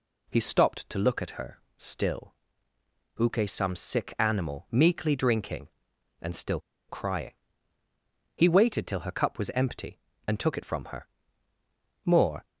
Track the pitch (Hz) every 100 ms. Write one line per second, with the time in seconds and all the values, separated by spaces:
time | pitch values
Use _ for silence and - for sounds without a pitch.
0 | _ _ _ 120 - - 147 - - 98
1 | 110 - 90 - 64 - _ _ - -
2 | 95 71 - _ _ _ _ _ _ _
3 | _ - 117 - 104 - 98 90 - 123
4 | - - 110 107 80 71 - 117 165 175
5 | 156 139 127 110 - 78 73 _ _ _
6 | _ _ 87 85 - 82 _ _ _ -
7 | 101 92 60 _ _ _ _ _ _ _
8 | _ _ _ - 175 175 226 - 95 92
9 | 92 - - - 101 131 131 - - -
10 | _ _ - 107 160 113 - 78 - 65
11 | - _ _ _ _ _ _ _ _ _
12 | - 170 90 73 - _